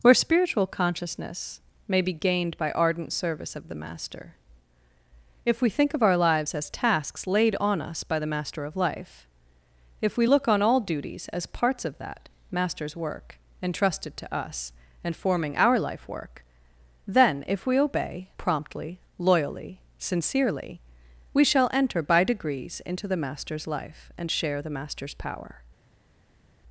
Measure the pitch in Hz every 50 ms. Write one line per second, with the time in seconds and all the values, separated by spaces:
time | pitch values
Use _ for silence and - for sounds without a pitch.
0 | - 240 254 - - - 330 349 370 339 - 220 190 190 - - 180 175 170 -
1 | 175 175 - - 165 - 180 - - - - - _ _ _ _ _ - 190 185
2 | 175 185 170 156 - 185 180 180 175 170 160 - 160 151 - - 170 165 165 165
3 | 165 - - - - 170 160 156 - - - 147 160 160 165 156 156 - 170 160
4 | - - - - - 170 - _ _ _ - - _ _ _ _ _ _ _ _
5 | _ _ - - - - _ _ _ 240 233 - 254 226 - - 285 285 - 262
6 | 233 196 180 175 175 165 160 156 151 - - 151 - - - - - 240 190 156
7 | 143 - - - - - 185 214 226 226 208 - 202 208 208 170 135 - 160 -
8 | - - 160 156 151 156 151 151 151 - - 160 143 151 156 185 185 156 - -
9 | 185 - - - - _ _ _ _ _ _ _ _ _ _ _ - - - -
10 | - 214 - 240 233 233 269 277 - 240 214 202 202 220 247 262 208 185 165 147
11 | 147 - 170 180 - - - 175 - - - - - 247 269 - - 156 143 -
12 | 113 87 - - - - _ _ _ - 185 180 180 175 - - 156 151 - 170
13 | 165 151 - - - - - - _ _ _ - - 180 175 - 202 190 - -
14 | - 151 - - - - - 147 - 156 151 - - - - - - - _ -
15 | - 170 165 - - 190 185 170 156 147 - - 185 233 254 214 151 139 82 -
16 | - - - - - - - - - _ _ _ _ _ _ _ - _ _ _
17 | _ - 190 254 262 196 139 139 - - 196 190 - 254 254 269 285 285 - 151
18 | 135 135 - 170 185 - _ - - 190 160 147 156 - - 156 151 156 180 -
19 | _ _ _ - 175 185 180 170 143 143 - 92 - 165 185 - - _ _ _
20 | - - 185 175 160 - - 269 277 226 151 - - - - - - - - -
21 | - - - - - - - 277 294 - - 269 254 - - 269 269 247 - 170
22 | 151 - 170 170 185 214 240 196 - 156 143 131 131 - - - - - 180 180
23 | - 185 185 175 151 131 143 - - - 156 156 - 160 156 139 - - - -
24 | - - - - 170 160 - - - 151 143 143 143 156 151 135 143 147 - -
25 | 139 143 - - - 143 - - - - - - - - - _ _ _ _ _
26 | _ _ _ _ _ _ _ _ _ _ _ _ _ -